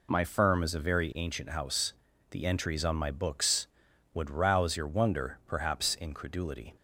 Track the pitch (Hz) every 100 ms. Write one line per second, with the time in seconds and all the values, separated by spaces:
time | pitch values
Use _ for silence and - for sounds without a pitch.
0 | - 87 87 - 101 90 82 82 78 87
1 | 82 78 85 - - 78 69 - - -
2 | _ _ _ 92 90 90 87 78 82 80
3 | 73 69 87 71 - - - _ _ _
4 | _ 85 73 71 92 95 85 82 73 90
5 | 113 76 65 - - 80 80 76 - -
6 | 82 71 69 87 85 64 55 -